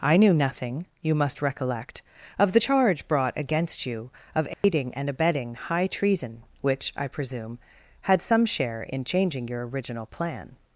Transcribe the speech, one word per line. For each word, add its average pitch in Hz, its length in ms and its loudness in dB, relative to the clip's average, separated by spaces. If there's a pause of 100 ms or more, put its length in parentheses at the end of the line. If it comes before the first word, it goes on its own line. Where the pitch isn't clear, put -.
I 151 140 4
knew 208 160 8
nothing, 139 520 -2 (180)
you 156 100 2
must 147 300 0
recollect, 127 580 -4 (380)
of 190 140 4
the 220 60 6
charge 240 520 2
brought 131 260 2
against 156 500 -2
you 120 260 -6 (220)
of 156 160 0
aiding 151 460 0
and 143 140 -4
abetting 135 460 0
high 175 340 -2
treason, 135 560 -2 (160)
which, 135 360 0
I 139 120 -4
presume, 120 500 -6 (440)
had 190 200 4
some 233 240 4
share 117 380 -2
in 131 220 -6
changing 156 420 0
your 120 200 -6
original 120 380 -6
plan. 143 520 -8 (180)